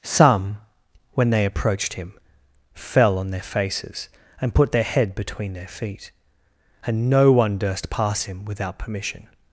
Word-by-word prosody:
Some, 105 - +5 0.6
when 125 -2 +3
they 110 -3 +3
approached 100 +1 -1
him, 95 +2 -11 0.6
fell 110 -8 +3
on 95 +1 -5
their 95 0 -6
faces, 100 -1 -4 0.3
and 125 -3 -3
put 145 - +5
their 115 -1 +3
head 110 -5 0
between 100 -1 -7
their 90 +1 -11
feet; 105 -2 -10 0.8
and 115 +1 -1
no 135 +1 +7
one 110 -6 +3
durst 95 -1 -4
pass 105 -1 -1
him 95 +1 -8
without 100 -3 -7
permission. 105 -2 -7
105 Hz, 150 wpm, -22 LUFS, 95-115 Hz, 0.8 s, no